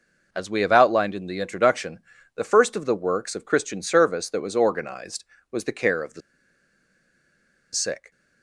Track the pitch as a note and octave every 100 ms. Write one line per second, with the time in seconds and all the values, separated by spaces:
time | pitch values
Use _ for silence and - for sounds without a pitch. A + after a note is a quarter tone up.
0 | _ _ _ - F#2+ G#2+ G2 A2+ A#2+ A2
1 | G2+ G2 F2+ F#2 G2 F#2 A#2+ B2+ F2+ D#2+
2 | _ _ _ - A2+ G#3+ A#3+ G3+ C3+ G#2
3 | F2+ F#2 - G2 - D3 - G2 - E3
4 | D#3 E2+ - G2 F2+ A2+ A2+ F2 C#2+ B1+
5 | - - _ _ _ A#2+ - - A2+ E2+
6 | D2+ - _ _ _ _ _ _ _ _
7 | _ _ _ _ _ _ _ - - -
8 | _ _ _ _